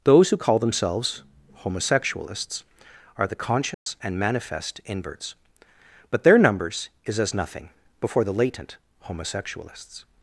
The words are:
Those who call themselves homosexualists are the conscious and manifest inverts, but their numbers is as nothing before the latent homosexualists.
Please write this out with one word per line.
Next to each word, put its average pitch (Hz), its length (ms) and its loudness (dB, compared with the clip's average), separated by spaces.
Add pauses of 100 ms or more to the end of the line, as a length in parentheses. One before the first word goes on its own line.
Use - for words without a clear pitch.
Those 156 260 8
who 208 80 2
call 113 200 2
themselves 113 640 -2 (400)
homosexualists 95 1000 -4 (540)
are 98 100 -2
the - 80 -8
conscious - 640 -4
and 95 160 -4
manifest 101 680 -6
inverts, 87 500 -10 (760)
but - 140 -2
their 208 160 10
numbers 98 500 2 (160)
is 107 140 -2
as 107 140 0
nothing 87 360 -6 (300)
before 120 240 0
the 98 100 -2
latent 123 440 -2 (300)
homosexualists. - 1000 -10 (180)